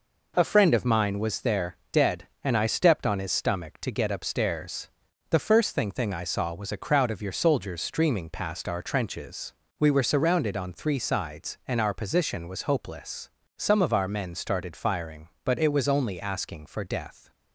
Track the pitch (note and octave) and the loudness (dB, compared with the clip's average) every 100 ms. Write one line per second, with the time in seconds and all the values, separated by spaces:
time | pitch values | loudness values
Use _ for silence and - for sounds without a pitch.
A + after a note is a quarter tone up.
0 | _ _ _ - E3 G#3 F#3+ A#2 A#2+ A2 | _ _ _ 0 4 6 6 6 4 4
1 | G#2 G2+ A2 - B2+ G2+ F2 - _ D3+ | 4 0 -2 -2 0 0 -2 -6 _ 2
2 | B2+ F2+ - _ C#3+ A#2 A2 - F3 D#3 | 2 0 -10 _ -2 0 0 4 4 4
3 | A#2+ G2 F#2+ - B2 G2 D#2+ - - A2 | 0 -2 -2 -2 -2 -2 -4 -8 -6 -2
4 | G#2+ G2 - - G#2 E2 - - - _ | -2 -4 -4 -2 -2 -2 -6 -12 -14 _
5 | _ _ _ D#3+ - A3 - - G#2+ - | _ _ _ 0 4 4 4 -2 -2 -2
6 | A2 F2+ F#2 - E2+ E2+ G2+ G2+ - D3 | -2 -2 -4 -2 -2 -4 -6 -6 0 2
7 | B2 G#2 G2+ - E3 C#3+ F#2+ E2+ - - | 2 -2 -6 0 2 2 -2 -6 -6 0
8 | D#3+ G#2+ E2 - E2 E2 - F2 - C3+ | 2 2 -4 -6 -6 -6 -4 -4 -2 -2
9 | A#2 - C#2+ - - _ _ _ D3+ C#3 | -2 -6 -10 -12 -14 _ _ _ 4 4
10 | B2 C#3+ E3 F3 A2+ G2 F#2 - D#3 C#3 | 2 2 2 2 0 -2 -6 -4 -2 -2
11 | - A#2 D#2 D#2 - - - A#2+ G#2+ G2 | 0 -2 -2 -8 -12 -12 -4 0 0 -2
12 | G2 E3 - F2 E2+ F#2 - C#3+ - D#2 | 0 0 0 -4 -6 -6 -2 -2 -2 -12
13 | - - - _ _ _ - G#3+ D3+ G#2+ | -10 -12 -14 _ _ _ 2 2 4 2
14 | F#2+ G#2 F2+ F2 - F#2+ F2 - A2+ F#2 | 2 -2 -4 -8 -2 -2 -2 -4 -2 -2
15 | E2 D#2 D#2 _ - B2 D#3 C#3+ C3 C#3 | -4 -10 -16 _ -2 2 2 2 2 2
16 | A#2+ F#2 G2+ F#2+ - D#2+ D2+ - G2 F#2 | 0 -2 -4 -4 -6 -10 -8 -8 -4 -6
17 | D2 - - _ _ | -6 -16 -20 _ _